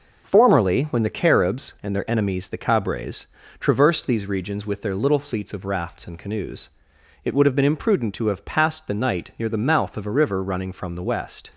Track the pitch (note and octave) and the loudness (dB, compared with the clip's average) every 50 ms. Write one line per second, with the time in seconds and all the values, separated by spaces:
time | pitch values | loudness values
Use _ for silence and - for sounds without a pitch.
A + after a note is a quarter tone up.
0 | _ _ _ _ _ - - G#3 B3 B3 F3 B2 G2+ F#2 F2+ A2+ D3+ D3 - A#2+ | _ _ _ _ _ 4 6 6 8 8 6 6 6 4 2 2 0 0 0 0
1 | A2 G#2+ - - - E3+ C#3 A2 F2+ F2+ A2 B2+ - - - _ - G2+ G2 G2 | 0 0 -2 2 2 4 4 4 4 2 0 -2 -6 -10 -10 _ -8 -4 -4 -4
2 | - - A#2 A#2 G#2 G2+ F#2+ F#2 F#2 - - - - - A#2 A2 G2 F#2+ D2+ A#1+ | -2 0 0 0 0 0 -2 -2 -4 -8 -10 -6 0 0 0 2 0 -2 -4 -4
3 | A#1 C2 - - - _ _ - - - - - - - B2 A2 C#3+ D#3+ D#3+ - | -6 -8 -10 -12 -14 _ _ -20 -20 -20 -18 -2 0 0 4 6 4 4 4 0
4 | - - A#2+ G#2+ G2 F#2+ G2+ F#2+ E2+ G2 G2+ G#2 G#2 G#2 G2+ - - G#2 F#2+ G2 | 0 0 0 0 0 -2 -4 -4 -2 -4 -6 -6 -2 -4 -4 -2 -2 -4 -2 0
5 | A#2 C#3+ D3 C#3 C#3 - - G#2+ G2+ - - F#2+ - G2 G2 F2+ E2+ E2+ - - | 2 2 0 0 0 -4 -6 -6 -6 -6 -10 -8 -6 -4 -4 -4 -4 -6 -10 -14
6 | - - E2+ E2 - G2+ G#2+ G#2+ F2 A#1+ A#1+ - - - _ _ _ _ _ _ | -12 -12 -12 -10 -6 -6 -4 -4 -4 -6 -8 -10 -12 -16 _ _ _ _ _ _
7 | _ _ _ _ _ B2 - C#3 C#3 C#3 B2+ C#3 C3+ C#3+ D3+ - - A3+ G#3 D3 | _ _ _ _ _ -2 2 4 4 4 4 4 2 2 2 0 2 2 2 2
8 | A#2+ G#2+ - - A2+ G#2+ G2 - _ - - D#3 D3+ E3 - - - - G#2 G#2 | 0 -4 -4 -2 -2 -2 -2 -2 _ -4 0 0 0 0 -2 -6 -6 -4 -4 -2
9 | B2 B2+ G2 F2+ - - _ - A#2 A2 G#2+ G#2 A2+ C#3+ D#3+ C#3 G2+ F2+ - A2 | 0 0 -2 -2 -6 -10 _ -6 -4 -4 -2 -2 0 2 2 2 0 -2 -6 -8
10 | G2 G#2+ G#2+ C#3 D#3 A2 G2 F#2+ F#2+ F#2+ F#2+ F#2 F#2 F#2 F#2 - - F2+ E2+ F2 | -6 -2 0 0 0 0 0 -4 -2 -2 -4 -4 -4 -6 -8 -8 -8 -6 -6 -6
11 | F2+ A2 A#2 F#2+ - - - - - - - | -4 -4 -4 -4 -4 -8 -12 -14 -16 -16 -20